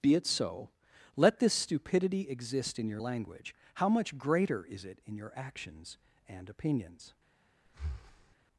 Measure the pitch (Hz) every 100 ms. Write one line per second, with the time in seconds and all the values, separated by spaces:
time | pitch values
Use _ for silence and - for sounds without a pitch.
0 | 139 160 - - 95 90 107 _ _ -
1 | - - 175 - 233 - - 151 - 185
2 | 185 190 143 127 117 135 123 - 110 107
3 | 120 123 98 87 - - - - 185 226
4 | - 139 127 170 190 113 85 95 92 95
5 | - 104 107 131 131 - - 78 82 -
6 | _ _ - 92 92 101 156 139 87 87
7 | - _ _ _ _ _ _ - - -
8 | - - _ _ _